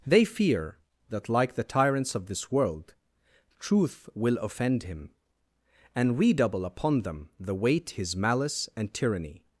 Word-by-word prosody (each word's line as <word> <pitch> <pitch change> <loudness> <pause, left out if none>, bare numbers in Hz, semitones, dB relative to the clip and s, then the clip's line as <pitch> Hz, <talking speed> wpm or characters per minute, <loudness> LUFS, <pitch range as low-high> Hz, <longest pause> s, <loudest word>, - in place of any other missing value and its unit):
They 225 - +8
fear, 190 - 0 0.3
that, 105 +1 -7
like 125 +2 +2
the - - -1
tyrants 135 0 +2
of 95 - -4
this 100 +5 -6
world, 130 - -1 0.6
truth 200 -8 +1
will 120 +3 +1
offend 120 +3 -1
him, 80 -5 -12 0.8
and 125 0 +2
redouble 115 - +3
upon 135 +9 0
them 80 -6 -9
the 100 +1 -5
weight 120 - +1
his 90 -5 -4
malice 125 +9 0
and 105 -2 -5
tyranny. 95 - -3
120 Hz, 145 wpm, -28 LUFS, 95-135 Hz, 0.8 s, They